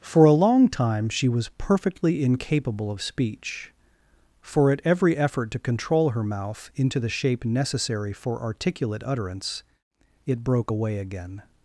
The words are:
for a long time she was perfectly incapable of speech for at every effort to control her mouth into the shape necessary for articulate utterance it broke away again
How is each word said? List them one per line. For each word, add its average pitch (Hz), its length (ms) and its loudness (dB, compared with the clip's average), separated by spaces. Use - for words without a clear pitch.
for 160 240 6
a 151 80 8
long 233 340 6
time 113 400 0
she 127 220 0
was 120 280 -2
perfectly 180 640 0
incapable 127 680 0
of 98 100 -8
speech - 720 -6
for 139 300 2
at 139 120 0
every 175 320 4
effort 135 360 -2
to 120 80 -6
control 156 500 0
her 113 140 -2
mouth 104 520 -6
into 135 240 0
the 117 80 -2
shape 123 380 -2
necessary 117 640 -2
for 117 300 -6
articulate 113 640 -4
utterance 101 580 -6
it 120 180 -4
broke 123 280 0
away 110 300 -2
again 95 440 -10